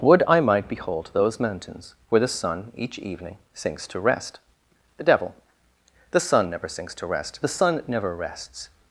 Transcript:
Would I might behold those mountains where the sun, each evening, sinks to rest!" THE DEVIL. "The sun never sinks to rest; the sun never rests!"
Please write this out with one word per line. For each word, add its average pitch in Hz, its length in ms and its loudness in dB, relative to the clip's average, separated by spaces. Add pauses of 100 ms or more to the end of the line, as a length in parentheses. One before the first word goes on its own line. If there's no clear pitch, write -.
Would 170 260 8
I 165 120 6
might 104 280 2
behold 85 460 -6
those 107 260 2
mountains 98 540 -6 (160)
where 113 120 6
the 123 60 2
sun, 95 460 -4
each 120 240 -8
evening, 87 380 -10 (180)
sinks - 360 -8
to 95 100 -8
rest!" - 400 0 (580)
THE 165 60 -12
DEVIL. 120 320 2 (760)
"The 175 100 2
sun 110 300 2
never 85 180 -8
sinks - 280 -12
to - 100 -10
rest; 82 340 -6
the - 80 -2
sun 170 380 0
never 101 300 -4
rests!" - 540 -12 (220)